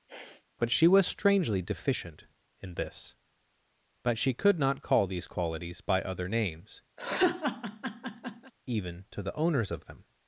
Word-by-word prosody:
But 120 - +1
she 160 +7 +6
was 195 +1 +8
strangely 180 - +3
deficient 85 -2 -3 0.3
in 95 -2 -10
this, - - -6 0.9
but 120 -2 +1
she 130 +1 +2
could 200 - +4
not 135 -1 +1
call 100 - +4
these 90 -1 -5
qualities 85 0 -4
by 95 -2 +1
other 90 -1 -4
names, 100 -3 -3 1.8
even 95 -6 -4
to 100 - -6
the 100 - -4
owners 150 - +1
of - - -5
them. - - -16
105 Hz, 135 wpm, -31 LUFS, 90-135 Hz, 1.8 s, was